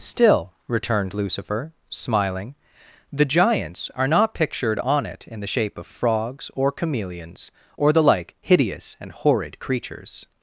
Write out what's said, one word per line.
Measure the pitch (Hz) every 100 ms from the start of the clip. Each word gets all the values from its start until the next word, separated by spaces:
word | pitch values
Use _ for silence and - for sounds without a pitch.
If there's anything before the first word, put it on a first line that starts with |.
"Still," | - - 233 110 82 _ -
returned | 113 - 107 95
Lucifer, | 101 101 - - 104 156 _ _
smiling, | - - 110 98 92 107 143 _ _ - _ _
"the | 139
Giants | 143 160 208 180 80 87 -
are | - 135
not | 165 220
pictured | - 156 - 117 107
on | 123 147
it | 101 90 -
in | 107
the | 101
shape | - 107 -
of | 85
frogs | - 120 110 117 135 -
or | - 135
chameleons | - 165 131 95 87 82 87 - _ _ -
or | 147
the | 151
like | 151 95 87 _
hideous | - 175 110 76 - -
and | 95
horrid | - 151 117 78 -
creatures." | - 127 - - - - - _